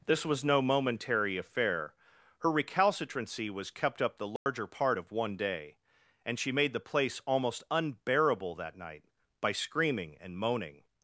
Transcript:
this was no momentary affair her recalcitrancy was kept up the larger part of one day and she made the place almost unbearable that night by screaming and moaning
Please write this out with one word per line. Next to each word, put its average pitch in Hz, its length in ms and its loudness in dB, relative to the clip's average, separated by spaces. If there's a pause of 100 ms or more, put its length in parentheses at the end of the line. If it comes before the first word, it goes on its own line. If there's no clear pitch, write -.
this 156 180 4
was 147 180 0
no 143 180 6
momentary 123 760 2
affair 90 560 -2 (460)
her 165 120 2
recalcitrancy 143 1000 0
was 98 180 -6
kept - 320 -2
up 123 160 0
the 104 100 -6
larger 117 380 -4
part 127 340 0
of - 140 -8
one 107 260 -2
day 90 420 -4 (480)
and 120 120 -2
she 135 140 -2
made 139 220 2
the 117 80 -2
place 135 440 0
almost 131 460 0
unbearable 135 840 0
that 80 220 -8
night 80 260 -12 (360)
by 107 140 0
screaming 107 680 -2
and 90 180 -12
moaning 95 480 -4 (180)